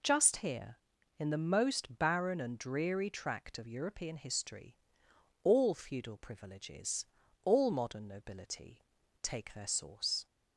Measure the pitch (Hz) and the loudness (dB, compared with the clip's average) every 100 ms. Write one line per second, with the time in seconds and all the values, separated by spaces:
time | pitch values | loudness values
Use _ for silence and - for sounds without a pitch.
0 | - 294 - - 185 117 101 113 _ _ | 4 6 6 4 -4 -4 -8 -16 _ _
1 | _ _ 151 151 165 196 262 - - 117 | _ _ -2 0 2 4 4 0 -6 0
2 | 160 175 180 180 120 117 131 135 170 190 | 2 2 0 -2 -4 -4 -4 0 0 0
3 | 202 - 151 113 - - 113 120 170 - | -2 -4 -4 -4 -6 -12 -8 -6 -6 -4
4 | 165 160 131 - - 101 - - _ _ | -8 -6 -4 -4 -4 -12 -16 -20 _ _
5 | _ - _ _ 175 254 247 165 - 131 | _ -20 _ _ 6 8 6 0 -4 -6
6 | 117 104 - 98 98 98 - - - - | -6 -12 -12 -12 -12 -12 -12 -8 -6 -6
7 | - _ _ _ - 247 262 147 117 107 | -6 _ _ _ 6 6 6 2 0 -4
8 | 104 98 - 95 - - - 110 _ _ | -10 -10 -10 -12 -10 -10 -12 -18 _ _
9 | _ _ - 120 - 107 101 - 73 101 | _ _ -6 -6 -8 -10 -4 -4 -4 -6
10 | - - - _ _ | -2 -2 -6 _ _